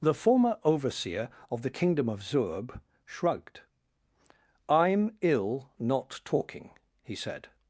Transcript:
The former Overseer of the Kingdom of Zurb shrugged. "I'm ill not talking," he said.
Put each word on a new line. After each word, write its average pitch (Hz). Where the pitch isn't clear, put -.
The 151
former 240
Overseer 127
of 117
the 131
Kingdom 147
of 104
Zurb 101
shrugged. -
"I'm 196
ill 131
not 120
talking," -
he 107
said. -